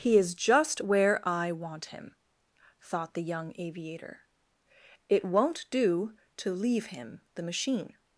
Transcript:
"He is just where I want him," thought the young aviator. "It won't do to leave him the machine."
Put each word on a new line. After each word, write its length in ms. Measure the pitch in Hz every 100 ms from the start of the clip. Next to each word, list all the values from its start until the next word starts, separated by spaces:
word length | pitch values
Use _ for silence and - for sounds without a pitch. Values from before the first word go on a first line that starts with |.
"He 160 | 247 214
is 160 | 175
just 500 | 175 - 262 302 -
where 380 | 196 202 196 - 180
I 240 | 175 175
want 360 | 165 165 160 -
him," 280 | - - _ _ _ _ _ _ _
thought 340 | - 175 160
the 60 | 170
young 320 | 165 165 160 -
aviator. 680 | 170 175 160 165 - - _ _ _ _ _ _ - - _
"It 160 | 202
won't 400 | 190 190 285 320 -
do 440 | 254 220 170 220 - _ -
to 160 | 202
leave 320 | 180 233 233
him 380 | - 151 117 - _
the 80 | -
machine." 540 | 170 170 - 247 - _ _